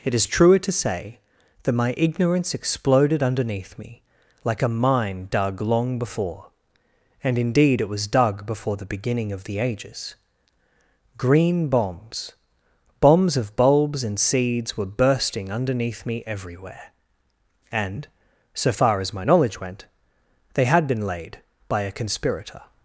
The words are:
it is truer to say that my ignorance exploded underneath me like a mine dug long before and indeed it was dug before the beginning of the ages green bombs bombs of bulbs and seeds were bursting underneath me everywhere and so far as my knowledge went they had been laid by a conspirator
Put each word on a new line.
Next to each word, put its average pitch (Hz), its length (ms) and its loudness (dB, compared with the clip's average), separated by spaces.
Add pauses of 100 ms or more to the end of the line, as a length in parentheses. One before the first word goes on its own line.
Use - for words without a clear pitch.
it 120 120 -2
is 110 100 2
truer 180 340 6
to 190 120 -4
say 101 480 -6 (440)
that 123 100 0
my 120 220 0
ignorance 175 600 0
exploded 139 680 2
underneath 123 560 -2
me 110 240 -16 (440)
like 113 180 -2
a 127 60 2
mine 113 600 0
dug 98 320 0
long 117 380 0
before 101 540 -6 (720)
and 127 120 2
indeed 120 440 4
it 101 80 -2
was 104 180 -6
dug 104 400 0
before 107 300 -4
the 98 100 -12
beginning 107 460 -4
of 95 100 -8
the 101 160 -6
ages - 560 -6 (1000)
green 165 500 4
bombs 107 640 -4 (680)
bombs 160 360 6
of 107 200 -4
bulbs 143 480 4
and 104 160 -4
seeds 120 560 0
were 101 100 -2
bursting 113 640 0
underneath 120 560 -2
me 117 220 -6
everywhere 92 640 -12 (800)
and 107 340 -4 (480)
so - 160 0
far 107 300 2
as 92 120 -6
my 95 120 -8
knowledge 127 400 2
went 92 240 -12 (680)
they 131 100 2
had 156 200 2
been 110 200 -2
laid 87 340 -8 (300)
by 104 140 -2
a 98 80 -6
conspirator - 720 -6 (220)